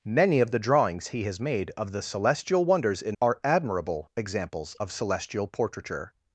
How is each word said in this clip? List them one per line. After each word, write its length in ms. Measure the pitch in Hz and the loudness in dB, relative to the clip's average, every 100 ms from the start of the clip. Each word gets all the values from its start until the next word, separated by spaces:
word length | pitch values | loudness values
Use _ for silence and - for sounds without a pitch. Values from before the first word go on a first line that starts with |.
Many 360 | 107 123 190 143 | 0 2 4 6
of 100 | 113 | 4
the 80 | 120 | 2
drawings 520 | 107 143 107 87 - | 4 4 4 -2 -6
he 160 | 120 | -4
has 140 | 101 92 | -4 -4
made 320 | 135 113 95 - | -2 -2 -4 -6
of 140 | 104 | -6
the 100 | 98 | -6
celestial 640 | - 104 107 147 - 185 | -6 0 2 0 2 2
wonders 380 | 175 185 113 95 | 4 4 2 0
in 140 | 110 107 | -4 0
are 180 | 120 - | 0 2
admirable 720 | 139 175 135 92 82 80 - - | 2 2 2 -4 -2 -6 -4 -6
examples 580 | 101 98 87 82 76 - | -4 -4 -4 -6 -10 -8
of 120 | 101 | -8
celestial 560 | - 104 92 - 107 101 | -4 -2 -2 -2 -4 -4
portraiture. 680 | - 113 - - 71 92 _ _ | -2 -4 -4 -8 -8 -10 _ _